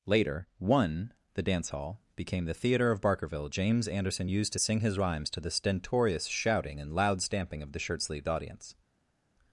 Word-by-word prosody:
Later, 90 Hz, -5 st, +2 dB
one 105 Hz, -, +2 dB, 0.2 s
the -, -, -1 dB
dance 90 Hz, -5 st, 0 dB
hall 70 Hz, +9 st, -8 dB
became 90 Hz, -3 st, -3 dB
the 80 Hz, -, -3 dB
theatre 125 Hz, -1 st, +3 dB
of 110 Hz, -4 st, +1 dB
Barkerville, 80 Hz, -8 st, 0 dB
James 110 Hz, +7 st, +2 dB
Anderson 95 Hz, -2 st, -2 dB
used 105 Hz, +2 st, +1 dB
to -, -, -2 dB
sing 110 Hz, 0 st, +3 dB
his 105 Hz, -4 st, +1 dB
rhymes 85 Hz, -7 st, 0 dB
to -, -, -4 dB
the -, -, -6 dB
stentorious 100 Hz, 0 st, +1 dB
shouting 75 Hz, +1 st, 0 dB
and 75 Hz, +2 st, -9 dB
loud 100 Hz, 0 st, +3 dB
stamping 90 Hz, -6 st, -2 dB
of 70 Hz, -, -13 dB
the -, -, -7 dB
shirt -, -, -2 dB
sleeved 75 Hz, -1 st, -4 dB
audience. 80 Hz, -3 st, -5 dB
95 Hz, 185 wpm, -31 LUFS, 80-105 Hz, 0.2 s, theatre